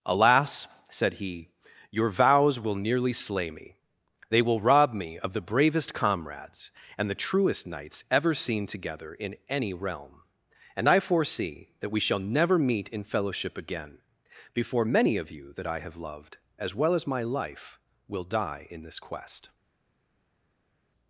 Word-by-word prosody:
"Alas," - - +5 0.2
said - - 0
he, 90 -3 -9 0.4
"your 115 +2 +1
vows 140 +6 +6
will 110 -3 -2
nearly 125 +5 0
slay 95 -7 -1
me; 75 - -18 0.5
they 115 +1 +6
will 115 -1 +2
rob 140 +3 +6
me 85 -5 -7
of 95 - -5
the 85 - -5
bravest 150 +5 +3
comrades 80 -8 -3 0.3
and 105 +1 -1
the 100 - -2
truest 190 - +1
knights 75 -3 -7
ever 165 +3 +4
seen 110 -7 0
together 90 -6 -8
in - - -8
any 130 -9 -2
realm; 85 -7 -8 0.5
and - - +3
I 185 - +8
foresee 175 -5 -1
that 105 - -5
we 110 - +1
shall 100 - +2
never 150 - +3
meet 125 - 0
in 105 -2 -7
fellowship 100 -1 -3
again, - - -9 0.5
before 120 -1 0
many 110 - +4
of - - -6
you 70 -2 -16
that 95 +2 -8
I 80 -1 -4
have 80 - -13
loved 75 -2 -12 0.2
as 95 - -5
well 155 - +2
as 170 -1 -1
my 130 -3 -2
life 115 - -6 0.3
will 100 -3 -6
die 105 +3 -4
in 85 -2 -12
this 80 0 -8
quest." - - -11
105 Hz, 160 wpm, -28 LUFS, 90-130 Hz, 0.5 s, I